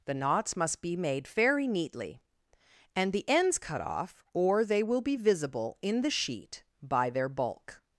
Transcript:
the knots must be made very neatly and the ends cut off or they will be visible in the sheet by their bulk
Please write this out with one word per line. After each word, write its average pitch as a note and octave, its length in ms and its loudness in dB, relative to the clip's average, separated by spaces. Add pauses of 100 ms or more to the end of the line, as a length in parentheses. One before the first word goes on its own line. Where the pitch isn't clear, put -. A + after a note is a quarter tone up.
the C#3 80 -4
knots C#3+ 440 0
must E3 240 -2
be E3+ 140 -2
made C#3 320 -2
very C#4 400 2
neatly D3 540 -4 (760)
and F#3+ 180 2
the G#3 140 -2
ends F4 300 4
cut - 240 -6
off - 420 -6 (100)
or F#3+ 320 4
they G#3 180 2
will A#3+ 180 0
be C#4 140 -2
visible D3 680 0
in A3 200 0
the D4 80 0
sheet - 540 -6 (180)
by B2+ 280 0
their C3 200 0
bulk C3 520 -6 (160)